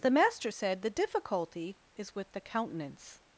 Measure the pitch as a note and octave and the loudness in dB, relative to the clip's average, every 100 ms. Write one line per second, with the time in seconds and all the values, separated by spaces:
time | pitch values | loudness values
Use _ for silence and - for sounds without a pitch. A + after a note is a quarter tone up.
0 | C4 C#4 G#4 - A3+ - G3+ F#3+ G#3+ G#3+ | 6 6 6 2 -6 -2 -2 0 -2 0
1 | G4 G4+ - F#3 E3 E3+ E3+ G3 _ - | 0 0 0 -2 -2 -6 -8 -10 _ -12
2 | G3+ G3+ F#3+ G3 - A3+ A#3 E3 C#3+ C#3 | -8 -8 -8 -10 -4 -4 -2 -4 -8 -10
3 | - - _ | -20 -20 _